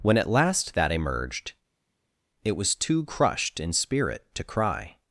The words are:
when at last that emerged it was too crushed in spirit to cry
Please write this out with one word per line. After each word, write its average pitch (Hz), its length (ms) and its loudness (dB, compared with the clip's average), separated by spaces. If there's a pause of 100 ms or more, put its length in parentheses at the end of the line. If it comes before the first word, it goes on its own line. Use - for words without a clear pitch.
when 107 160 4
at 107 120 2
last 156 440 2
that 80 180 2
emerged 65 600 -4 (920)
it 107 80 0
was 95 220 -2
too 160 320 0
crushed - 560 -2
in 82 100 -2
spirit 117 640 -2
to - 80 -8
cry 113 540 -4 (140)